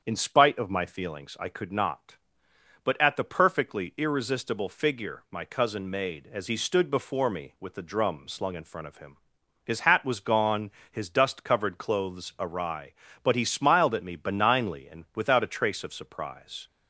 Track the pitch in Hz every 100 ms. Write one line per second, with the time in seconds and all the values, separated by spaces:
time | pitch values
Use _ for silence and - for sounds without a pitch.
0 | - 107 - 151 143 135 101 92 87 -
1 | 90 73 71 - 90 - 92 101 95 73
2 | _ - _ _ _ _ _ _ - -
3 | 147 - 123 - 185 - 127 104 90 -
4 | 156 143 113 127 - 104 98 - 151 127
5 | 98 67 _ 87 90 - 120 104 95 98
6 | 95 78 - 107 92 113 - 180 160 135
7 | - 135 127 90 69 _ 92 - 82 104
8 | 104 76 - - 95 87 80 85 78 -
9 | 71 71 _ _ _ _ - 113 165 175
10 | 131 110 - 110 107 107 104 - - -
11 | 95 - 135 - - 120 101 90 - 104
12 | 95 90 - - 90 90 87 78 69 _
13 | - - 131 120 - - 143 175 156 107
14 | 90 85 98 101 107 127 110 76 - 82
15 | 80 - 110 127 107 - 110 95 - -
16 | - - 73 67 - - - _